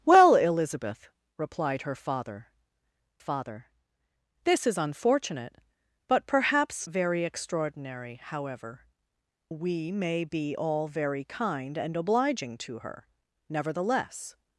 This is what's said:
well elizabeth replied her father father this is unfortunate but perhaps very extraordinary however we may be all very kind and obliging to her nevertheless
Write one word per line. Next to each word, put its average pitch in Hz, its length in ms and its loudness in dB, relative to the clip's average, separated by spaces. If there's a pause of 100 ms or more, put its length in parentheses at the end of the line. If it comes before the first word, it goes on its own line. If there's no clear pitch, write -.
well 349 300 10
elizabeth 160 720 0 (280)
replied 147 460 -4
her 139 120 -6
father 120 520 -6 (680)
father 123 500 -6 (760)
this 349 220 2
is 180 120 0
unfortunate 151 800 0 (520)
but 269 180 2
perhaps 277 640 0
very 175 380 0
extraordinary 139 920 -6
however 127 680 -10 (640)
we 165 440 -4
may 170 320 -2
be 151 320 -4
all 156 320 -2
very 143 360 -4
kind 147 540 -6
and 165 180 -4
obliging 208 600 0
to 113 220 -12
her - 260 -14 (420)
nevertheless 156 880 -4 (240)